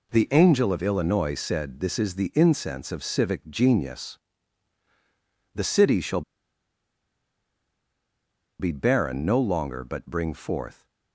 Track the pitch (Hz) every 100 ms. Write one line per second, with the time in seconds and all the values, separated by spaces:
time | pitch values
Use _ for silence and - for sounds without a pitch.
0 | _ 113 107 143 180 127 113 87 95 98
1 | 82 101 76 71 - 82 73 65 87 -
2 | 107 90 95 - 170 151 82 67 - 80
3 | - - 92 87 78 73 127 110 67 62
4 | - - _ _ _ _ _ _ _ _
5 | _ _ _ _ _ - 98 - 190 104
6 | - 90 76 _ _ _ _ _ _ _
7 | _ _ _ _ _ _ _ _ _ _
8 | _ _ _ _ _ - 90 71 117 131
9 | 71 65 80 123 117 85 71 64 62 71
10 | - 85 82 73 - 80 58 - _ _
11 | _